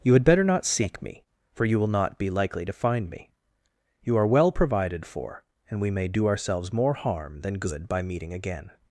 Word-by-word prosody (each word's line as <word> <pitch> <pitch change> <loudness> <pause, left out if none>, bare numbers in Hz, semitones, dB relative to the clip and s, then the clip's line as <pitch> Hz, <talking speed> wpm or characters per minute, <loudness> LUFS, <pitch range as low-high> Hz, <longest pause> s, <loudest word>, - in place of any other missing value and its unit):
You 125 - +6
had 130 0 +8
better 170 +6 +7
not 185 -1 +2
seek 110 -6 0
me, - - -13 0.3
for 115 - 0
you 110 0 +2
will 105 - +2
not 100 -2 0
be 95 -1 -3
likely 95 -2 -2
to 100 - -6
find 120 -4 -1
me: - - -16 0.7
you 120 -1 +1
are 105 - +4
well 145 +11 +6
provided 95 - -1
for, - - -11 0.3
and 105 - -5
we 100 0 -1
may 95 -1 -2
do 110 +4 0
ourselves 100 -3 -1
more 130 +5 +2
harm 75 - -6
than 100 +3 -5
good 80 -1 -6
by 90 0 -2
meeting 90 -2 -8
again. 90 -3 -8
100 Hz, 215 wpm, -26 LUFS, 90-120 Hz, 0.7 s, had